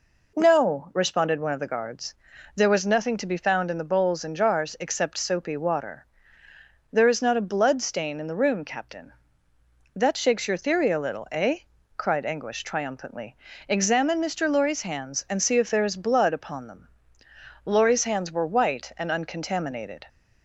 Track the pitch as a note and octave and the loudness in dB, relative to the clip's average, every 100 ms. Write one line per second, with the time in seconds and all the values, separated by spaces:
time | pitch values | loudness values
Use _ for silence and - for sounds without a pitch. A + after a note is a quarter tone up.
0 | _ _ _ D#4 E4 D#4+ A3 C#3+ D3+ F#3 | _ _ _ 4 6 6 4 0 -4 -2
1 | F3+ F3+ D#3+ D#3 D3+ C#3 C#3+ A#2+ A2+ A#2+ | 0 0 0 0 -2 -4 -4 -6 -6 -10
2 | - - _ - - - G#3 G3+ G3 A3 | -14 -14 _ -20 -14 2 4 4 4 2
3 | A3+ A3 F#3 F3+ G3 F#3 F3 E3 D#3 F#3 | 2 -4 -4 -2 0 0 0 -4 0 2
4 | F#3 E3+ D#3+ D#3+ A3 E3+ D#3 - F3 - | 2 0 -6 0 2 2 -2 -8 -8 -2
5 | E3 - - F3+ E3 D3 E3+ D#3+ A#2 D2+ | -2 -2 -2 -2 -2 -4 -2 -2 -4 -14
6 | _ _ _ - - - - _ _ A3 | _ _ _ -20 -20 -20 -20 _ _ 4
7 | A#3 A#3 B3 A#3 F#3+ G3+ A#3 C4+ - F3+ | 4 4 2 2 0 2 2 2 -2 -4
8 | D#3 D3 D#3 E3+ C#4+ G#3 D3+ A#2+ - G2 | -6 -6 -6 0 0 0 -6 -12 -12 -18
9 | E2+ _ _ _ _ _ _ _ _ F#3 | -18 _ _ _ _ _ _ _ _ 0
10 | B3+ - C4 A3+ - F#3 C#4 F4 C4 D#3+ | 0 2 0 0 -2 -2 0 2 2 2
11 | C#3 G#2+ - D3+ G#3 E4 _ _ _ - | -2 -6 -6 -2 0 -2 _ _ _ -6
12 | - D#3 B2 D#3 A#2+ - - E3 C#3+ C3 | -2 0 -2 -6 -8 -10 -6 -6 -6 -10
13 | - - A2 _ - - - G3+ G3 A#3+ | -12 -12 -14 _ -20 -20 -4 0 2 2
14 | C#4+ E4 D#4+ - D#4 C#4+ C#4+ D#4 F#3+ C#3+ | 2 0 -2 -2 0 2 0 -2 -6 -6
15 | C3+ C#3 - G3 - A#3+ A#3 G#3+ G#3 F#3+ | -6 -10 -4 -2 2 2 2 0 0 -2
16 | G#3+ B3+ F#3 D#3 - C#3+ A#2+ F#2+ - _ | 0 4 4 0 -8 -12 -12 -18 -20 _
17 | _ _ - - - - - G#3 A3 A#3+ | _ _ -20 -20 -20 -12 0 4 6 4
18 | A#3 G3+ F3 E3 D#3+ A3+ G#3 B2+ - - | 2 -2 -2 -2 0 2 2 -2 -10 -8
19 | E3+ E3 - E3 D#3 F#3 D3+ B2 G2+ E2 | -4 -4 -4 -8 -4 -4 -4 -8 -10 -14
20 | - _ _ _ | -18 _ _ _